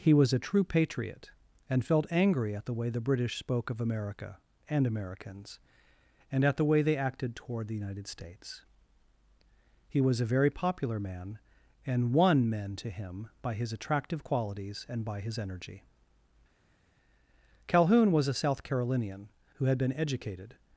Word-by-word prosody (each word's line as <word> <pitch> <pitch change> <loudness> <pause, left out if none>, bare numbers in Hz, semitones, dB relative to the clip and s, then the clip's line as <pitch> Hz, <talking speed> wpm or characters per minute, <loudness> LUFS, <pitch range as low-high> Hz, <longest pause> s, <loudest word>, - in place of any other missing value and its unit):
He 155 -3 +7
was 140 -3 +6
a 130 - +4
true 200 +6 +2
patriot 165 -3 -1 0.4
and 130 -3 +1
felt 155 0 +2
angry 170 - +3
at 105 - -9
the 125 - -4
way 115 0 -3
the 120 0 -5
British 125 -4 +1
spoke 120 -2 -3
of 125 -2 -5
America 110 -3 -5 0.3
and 145 -4 +2
Americans, 100 -2 -8 0.7
and 135 0 +2
at 140 -1 +4
the 155 - +3
way 150 0 +5
they 155 0 +2
acted 130 -3 -3
toward 115 -3 -7
the 110 -1 -5
United 100 0 -8
States. 85 0 -12 1.2
He 140 - +1
was 130 -2 +3
a 120 -2 -1
very 135 +3 +5
popular 140 -8 -3
man 95 +1 -9 0.5
and 125 -1 0
won 155 -8 +6
men 100 -2 -5
to 115 - -7
him 100 +1 -10
by 120 - -3
his 115 +1 -4
attractive 150 +6 -3
qualities 100 -3 -4
and 120 -2 -5
by 105 -2 -6
his 115 +3 -6
energy. 95 -3 -9 1.8
Calhoun 205 +6 +7
was 155 -5 +4
a 140 - 0
South 140 -1 -1
Carolinian 120 -6 -2 0.3
who 135 - -1
had 130 -1 +3
been 130 0 +1
educated 125 -8 -5
120 Hz, 160 wpm, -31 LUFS, 105-140 Hz, 1.8 s, He